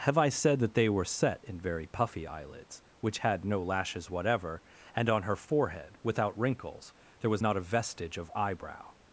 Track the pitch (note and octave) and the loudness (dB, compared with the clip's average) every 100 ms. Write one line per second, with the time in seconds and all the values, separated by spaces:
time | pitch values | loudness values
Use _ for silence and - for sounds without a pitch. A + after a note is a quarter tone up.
0 | - D3 D3 - D#3 C#3 A2+ - A2+ G2+ | 4 4 4 4 4 6 4 4 4 4
1 | F2 - C#3+ F#2 - F2 F2+ E2 D#2 - | 0 2 2 2 -8 -6 -4 -4 -6 -2
2 | A#2 - D#2 D#2 D2 - - - - - | -2 -2 -8 -10 -12 -16 -16 -20 -20 -4
3 | A2+ - A#2 G2 G2 G2+ F2+ F#2+ F#2+ F2+ | -2 0 0 0 0 0 0 -2 -2 -6
4 | E2 F2+ F#2 A#2 F2 D#2+ - - - - | -6 -2 2 0 -2 -8 -12 -20 -6 0
5 | A#2 G#2+ F#2+ G2 - D3+ A2 E2 C#2+ - | 2 2 2 -4 0 2 2 -2 -14 -4
6 | A2+ A2+ G#2 G2+ B2+ B2 D#2+ C#2 - - | -2 0 0 0 0 0 -6 -12 -18 -20
7 | - - A2+ G#2+ G#2+ G2 F2+ A#2 A#2 - | -20 -4 0 2 2 2 0 0 0 -6
8 | E2+ - E2 - G2+ F2+ D#2 D2+ - - | -8 -6 -6 -2 -2 -2 -8 -14 -18 -20
9 | - | -20